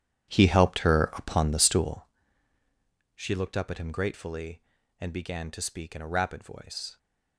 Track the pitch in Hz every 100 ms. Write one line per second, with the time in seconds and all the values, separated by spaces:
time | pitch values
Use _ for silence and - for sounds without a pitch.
0 | _ _ _ - 92 98 90 - 85 80
1 | - - - - 78 78 - 92 78 -
2 | _ _ _ _ _ _ _ _ _ _
3 | _ _ - 95 92 98 92 87 82 80
4 | 101 - 85 80 82 85 _ _ _ _
5 | 87 85 85 85 80 - - - - 78
6 | 78 90 92 - - - - - - _
7 | _ _ _